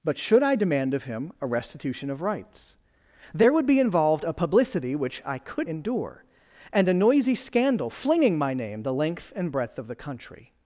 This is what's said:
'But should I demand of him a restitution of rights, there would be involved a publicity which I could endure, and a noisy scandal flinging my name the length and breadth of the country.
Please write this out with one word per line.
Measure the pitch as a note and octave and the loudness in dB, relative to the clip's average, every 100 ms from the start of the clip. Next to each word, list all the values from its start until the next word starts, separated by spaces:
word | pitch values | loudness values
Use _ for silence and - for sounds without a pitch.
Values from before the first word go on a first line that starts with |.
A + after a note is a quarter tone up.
'But | D#3 C#3 | -4 -4
should | - A3+ | 4 4
I | C#4 | 4
demand | C4 F#3+ C#3+ C3 | 0 2 0 0
of | C3+ | -2
him | C3 A2+ D#3 - | -4 -8 -10 -8
a | C3 | -4
restitution | A#2+ - C#3+ C3+ B2+ C#3 | -4 -4 -8 -8 -6 -8
of | C#3 | -6
rights, | F#3 F#3 F2+ - - _ _ _ _ _ - | -4 -6 -10 -18 -20 _ _ _ _ _ -14
there | D#3 A3+ | 4 4
would | D#4+ C4+ | 6 4
be | C4+ | 4
involved | B3+ E3+ D#3 D#3 | 4 4 2 2
a | D#3+ | -2
publicity | D#3 E3 G3+ C4 F3 B2 D3 | -2 2 4 4 -2 -4 -2
which | B2+ - - | -4 -6 -8
I | C3 | -8
could | - - F3 | -8 -6 -6
endure, | D#3+ E3+ B3 F#2+ - _ _ _ _ - | -6 -4 -4 -6 -10 _ _ _ _ -4
and | G#3 F#3 | 0 2
a | |
noisy | F3+ G#3+ C#4+ B3 | 4 4 4 2
scandal | B3+ - A#3 C4+ A#3 A#2 | -2 0 0 2 0 -4
flinging | - C4 E4+ C4+ D#3+ | -4 0 4 4 2
my | C#3+ | 0
name | C3 A2 G#2+ | -2 -6 -6
the | B2 | -4
length | C3 D3+ E3+ - | -2 -2 -4 -10
and | G#3+ F3+ | -6 -4
breadth | C3+ A#2 - | -2 -4 -8
of | A2+ | -10
the | |
country. | A#2+ D3 B2 - - A#2+ _ | -12 -10 -12 -14 -20 -20 _